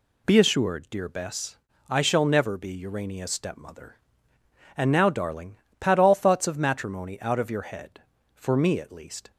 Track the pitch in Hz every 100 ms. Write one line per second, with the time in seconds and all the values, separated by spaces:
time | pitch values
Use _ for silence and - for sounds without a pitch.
0 | _ _ - 214 196 147 101 82 85 101
1 | 90 90 90 - - _ _ _ _ 131
2 | 147 165 151 147 117 98 98 92 95 101
3 | 101 95 90 - - - 69 - - _
4 | _ _ _ _ _ _ - - 135 151
5 | 196 120 87 80 90 101 _ _ 185 185
6 | 190 196 196 185 - 147 143 131 107 95
7 | 92 98 113 123 110 110 - 87 - -
8 | _ _ _ _ - 131 170 123 76 87
9 | 78 - -